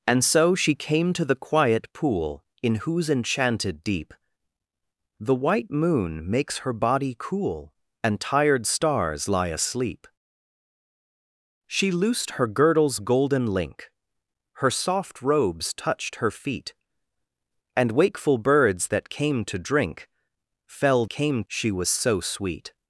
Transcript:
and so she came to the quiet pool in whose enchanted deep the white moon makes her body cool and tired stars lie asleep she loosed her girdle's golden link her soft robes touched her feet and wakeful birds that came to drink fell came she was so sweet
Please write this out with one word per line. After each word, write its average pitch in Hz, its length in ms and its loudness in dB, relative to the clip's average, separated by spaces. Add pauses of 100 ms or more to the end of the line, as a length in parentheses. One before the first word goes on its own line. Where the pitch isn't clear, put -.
and 123 160 4
so 165 320 4
she 156 200 0
came 165 380 0
to 170 120 -2
the 135 100 2
quiet 123 580 2
pool 82 500 -2 (180)
in 113 140 2
whose 160 340 -2
enchanted 117 760 -2
deep 92 300 -4 (1040)
the 117 160 0
white 180 360 -2
moon 98 580 0
makes 127 300 -2
her 127 140 -4
body 127 440 0
cool 95 560 -6 (300)
and 104 160 0
tired 139 460 2
stars 95 600 0
lie 92 200 2
asleep 90 600 -4 (1600)
she - 240 -2
loosed 196 400 -2
her 127 160 0
girdle's 143 520 2
golden 127 480 2
link 92 440 -4 (600)
her 131 180 0
soft - 500 -4
robes 120 520 0
touched - 420 -6
her 110 160 -2
feet - 420 -10 (1000)
and 123 160 2
wakeful 143 460 2
birds 117 500 2
that - 220 -2
came 143 360 -2
to - 140 -6
drink 104 480 -4 (580)
fell 131 440 0
came 143 380 -2
she - 240 -2
was 90 180 -2
so 104 320 0
sweet - 520 -6 (180)